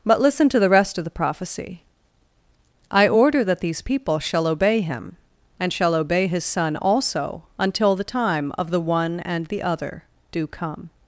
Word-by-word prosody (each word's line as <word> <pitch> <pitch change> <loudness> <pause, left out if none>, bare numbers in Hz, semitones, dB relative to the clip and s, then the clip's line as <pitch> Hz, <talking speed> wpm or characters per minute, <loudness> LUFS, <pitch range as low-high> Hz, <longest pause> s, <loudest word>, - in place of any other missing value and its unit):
But 225 +1 +4
listen 285 +2 +5
to 255 -1 +3
the 195 -3 +4
rest 195 0 +5
of 175 - -3
the 165 - -7
prophecy: 170 +1 -5 1.1
"I 200 +1 +6
order 255 +6 +4
that 185 -4 -1
these 165 -3 -3
people 255 - -2
shall 165 +3 -1
obey 195 +8 +2
him, 160 - -8 0.4
and 180 -1 -1
shall 170 -2 +1
obey 175 +4 +1
his 175 -2 -3
son 160 -4 0
also, 205 - -1
until 195 +1 +2
the 200 - -4
time 175 - -2
of 180 -2 -4
the 180 - +1
one 165 +1 -2
and 170 -3 -4
the 205 +4 -6
other 165 -1 -5 0.3
do 160 -2 -4
come." 165 +2 -10
180 Hz, 180 wpm, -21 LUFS, 165-205 Hz, 1.1 s, I